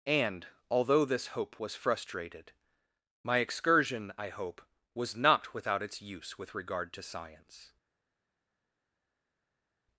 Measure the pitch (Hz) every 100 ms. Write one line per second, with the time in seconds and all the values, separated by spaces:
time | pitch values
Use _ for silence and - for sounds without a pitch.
0 | - 147 113 92 - _ _ 123 123 147
1 | 139 127 - 123 135 - 107 - 127 113
2 | - 92 85 80 - _ _ _ _ _
3 | _ _ - 123 117 - 165 165 131 120
4 | 101 - 101 104 92 - - _ _ 120
5 | 120 110 143 143 - 113 110 98 101 -
6 | 104 90 - - 95 104 92 92 87 101
7 | - 90 82 78 _ - - _ _ _
8 | _ _ _ _ _ _ _ _ _ _
9 | _ _ _ _ _ _ _ _ _